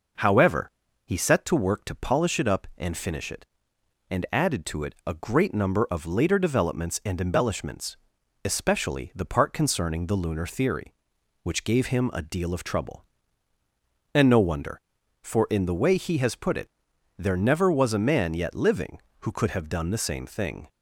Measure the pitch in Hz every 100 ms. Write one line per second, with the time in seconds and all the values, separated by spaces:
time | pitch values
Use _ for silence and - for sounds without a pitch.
0 | _ - 107 101 165 80 - _ _ _
1 | _ 92 - 165 - 165 92 104 - -
2 | - 135 175 - 120 95 - - 87 85
3 | 98 73 - - - _ _ _ _ _
4 | _ 92 - 120 185 120 - 78 73 -
5 | - 82 - 131 180 104 95 95 107 85
6 | 82 92 165 196 180 135 85 - 82 -
7 | 104 90 90 87 123 92 73 - - -
8 | _ _ _ _ - - - 208 - 67
9 | - - 92 120 139 - 151 - 82 80
10 | 87 101 82 80 85 - 131 76 - _
11 | _ _ _ _ 87 - - 120 127 123
12 | 127 - 78 90 85 87 - 85 64 -
13 | _ _ _ _ _ _ _ _ _ _
14 | _ 147 135 120 90 73 - - _ _
15 | _ _ - 113 - 104 87 87 151 190
16 | - 156 123 - 190 - - _ _ _
17 | _ - 92 90 110 156 185 143 131 107
18 | 113 156 87 82 85 - 135 180 - -
19 | _ _ 113 - 92 98 78 85 82 110
20 | - 69 64 - 90 50 - _